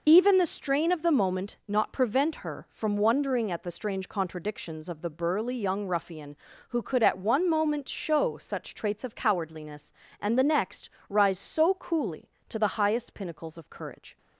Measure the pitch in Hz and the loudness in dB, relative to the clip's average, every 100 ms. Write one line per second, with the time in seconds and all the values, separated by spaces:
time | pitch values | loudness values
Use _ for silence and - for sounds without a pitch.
0 | - 330 359 381 349 - - 277 330 349 | 8 8 8 4 2 -2 -2 0 2 2
1 | 339 285 190 185 196 - - 208 - - | 2 2 2 0 -4 -10 -2 -2 0 -2
2 | 240 202 311 - 175 143 - - 214 208 | 0 2 0 -2 -8 -8 -12 -4 -2 2
3 | 214 262 277 254 220 170 180 - 208 190 | 2 2 2 0 0 -2 -6 -4 -4 -4
4 | 185 208 185 180 170 - - 160 160 156 | -4 -4 -4 -2 -6 -6 -8 -8 -8 -6
5 | 165 151 170 190 233 254 196 202 196 170 | -6 -2 -2 0 -2 -2 -2 -2 -2 -4
6 | - 156 147 147 - - _ 240 - 262 | -4 -10 -10 -14 -20 -20 _ -4 0 2
7 | 220 185 190 269 359 320 311 294 269 - | 2 2 0 2 2 2 0 -2 -6 -8
8 | - 302 180 147 - 190 - - 214 208 | 0 2 2 -2 -6 -6 -6 -4 -4 -4
9 | 240 - 233 185 160 160 151 147 - _ | -6 -2 0 0 -2 -8 -10 -10 -14 _
10 | - - 208 240 285 302 190 - - _ | -20 -6 0 2 4 2 0 -8 -12 _
11 | _ 208 196 190 - - 330 370 - 330 | _ 2 4 2 -4 2 2 2 -2 -2
12 | 226 151 - _ _ 220 208 - 208 233 | -2 -6 -14 _ _ -2 -2 2 0 0
13 | - - 185 160 165 165 - - 156 - | -4 -8 -8 -8 -10 -12 -16 -10 -10 -10
14 | - - _ | -18 -20 _